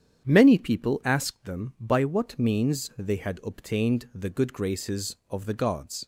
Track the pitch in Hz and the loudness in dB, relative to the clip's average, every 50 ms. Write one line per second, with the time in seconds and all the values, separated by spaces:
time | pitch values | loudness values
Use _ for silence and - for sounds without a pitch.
0 | _ _ _ _ _ 131 143 190 262 277 240 - - - 117 95 - 117 135 - | _ _ _ _ _ 4 8 8 10 10 8 6 4 -2 -2 -2 0 -2 -2 -2
1 | - 127 131 139 - - - _ _ 104 90 87 104 131 - _ 117 113 131 127 | 0 0 0 0 -2 -6 -12 _ _ -10 -8 -8 -8 -10 -10 _ -2 0 0 2
2 | 135 143 160 208 240 - - - 120 113 107 104 117 139 151 135 - - _ - | 2 0 -2 -4 -4 -4 -4 -2 0 0 2 2 0 0 -2 -4 -6 -12 _ -10
3 | 98 98 104 - - 101 92 - - 110 - - - - 110 107 110 117 123 120 | -4 -4 -4 -2 -2 -6 -8 -6 -10 -12 -12 -12 -8 -4 -2 0 0 0 0 -2
4 | - - - 98 95 95 90 - 131 127 - - 101 95 95 95 - - 98 101 | -4 -10 -12 -8 -8 -6 -2 -2 -2 -2 -2 -4 -4 -4 -4 -6 -6 -6 -6 -6
5 | 101 - - _ _ _ - 98 101 107 107 - 131 113 92 76 69 - - - | -6 -8 -12 _ _ _ -10 -8 -6 -6 -4 -2 -2 -2 -2 -4 -10 -12 -14 -14
6 | - | -12